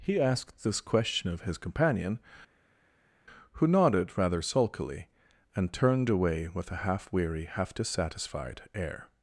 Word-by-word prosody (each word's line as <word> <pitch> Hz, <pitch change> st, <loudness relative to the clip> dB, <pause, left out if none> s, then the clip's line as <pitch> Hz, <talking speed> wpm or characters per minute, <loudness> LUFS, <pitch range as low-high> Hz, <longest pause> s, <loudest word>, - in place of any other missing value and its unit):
He 195 Hz, +1 st, +1 dB
asked 130 Hz, -2 st, 0 dB
this 105 Hz, -2 st, 0 dB
question 110 Hz, -4 st, +1 dB
of 85 Hz, 0 st, -6 dB
his 85 Hz, -4 st, -5 dB
companion, 105 Hz, -, +1 dB, 1.3 s
who 160 Hz, -, +3 dB
nodded 160 Hz, -, +5 dB
rather 90 Hz, -3 st, +2 dB
sulkily, 80 Hz, -, 0 dB, 0.5 s
and 90 Hz, -3 st, 0 dB
turned 130 Hz, +1 st, +3 dB
away 85 Hz, -5 st, +1 dB
with -, -, -6 dB
a -, -, -5 dB
half 95 Hz, +1 st, -2 dB
weary, 80 Hz, -3 st, -1 dB
half -, -, -4 dB
dissatisfied -, -, -4 dB
air. -, -, -6 dB
95 Hz, 135 wpm, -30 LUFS, 85-130 Hz, 1.3 s, nodded